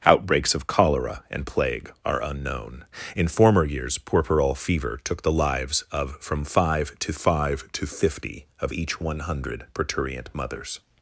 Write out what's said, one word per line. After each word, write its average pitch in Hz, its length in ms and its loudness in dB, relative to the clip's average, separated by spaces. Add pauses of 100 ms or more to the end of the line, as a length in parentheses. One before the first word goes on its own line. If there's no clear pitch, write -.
Outbreaks 78 520 6
of 71 100 -4
cholera 65 640 2
and - 160 -6
plague 60 460 -2 (120)
are 67 200 -2
unknown. 65 640 -8 (300)
In 87 120 2
former 104 360 8
years, 67 360 -2
puerperal 76 560 2
fever 65 480 -2
took - 180 -4
the 78 100 0
lives 69 600 0
of 69 280 -4
from 73 240 -4
five 78 560 0
to - 140 -4
five 73 600 0
to - 140 -4
fifty - 600 -4 (120)
of 69 140 -4
each - 260 -4
one 78 200 -4
hundred 67 560 -6
parturient 65 600 -4
mothers. 64 460 -8 (200)